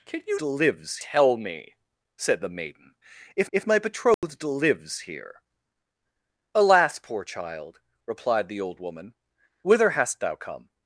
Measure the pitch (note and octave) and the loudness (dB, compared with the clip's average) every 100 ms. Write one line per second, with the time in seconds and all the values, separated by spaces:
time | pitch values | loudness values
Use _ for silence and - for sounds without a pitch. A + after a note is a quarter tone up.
0 | - E4 G#4+ G4+ D3+ C#3 D#3 E2 D#2+ - | -10 -12 -6 -6 -4 0 0 0 -12 -14
1 | - D3 C3+ A#2 G2+ E2 - _ _ _ | -2 4 4 2 -6 -12 -16 _ _ _
2 | _ _ - G#2 F#2+ F2 D#2+ _ C2+ _ | _ _ -2 -2 -2 -8 -12 _ _ _
3 | _ - - - G3 G3 G#3+ G#3+ A3 - | _ -20 -10 -4 -2 -2 0 0 0 -2
4 | B3 A3 D#3 - D3+ C#3 D#3 F#2 D#2 - | 0 2 -2 -8 -6 0 0 0 -4 -14
5 | - D2 G#1 - _ _ _ _ _ _ | -12 -14 -16 -20 _ _ _ _ _ _
6 | _ _ _ _ _ A3 G3+ F#3 D#3 - | _ _ _ _ _ 4 8 8 6 -2
7 | - A2 F#2 - E2+ D#2+ D2+ _ _ _ | -8 -8 -8 -10 -8 -10 -12 _ _ _
8 | - A2 - A2 F#2 G2+ F#2 E2+ F2 D#2+ | -12 -6 0 0 -2 -6 -6 -6 -12 -12
9 | G2 _ _ _ _ _ F3 A3 G#3+ D3 | -18 _ _ _ _ _ 2 4 4 2
10 | B2 - F#2 D#2 - C2+ B1 _ | -2 -2 -6 -6 -12 -14 _ _